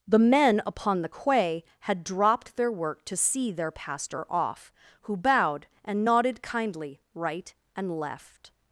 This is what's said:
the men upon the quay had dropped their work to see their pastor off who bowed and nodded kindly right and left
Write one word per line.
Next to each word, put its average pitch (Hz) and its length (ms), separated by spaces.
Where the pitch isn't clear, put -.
the 214 120
men 240 460
upon 190 380
the 165 80
quay 180 560
had 180 240
dropped 208 500
their 240 160
work 165 320
to 185 140
see 254 340
their 160 220
pastor - 580
off 156 400
who 208 160
bowed 175 500
and 208 220
nodded 233 400
kindly 160 580
right 165 360
and 185 220
left - 540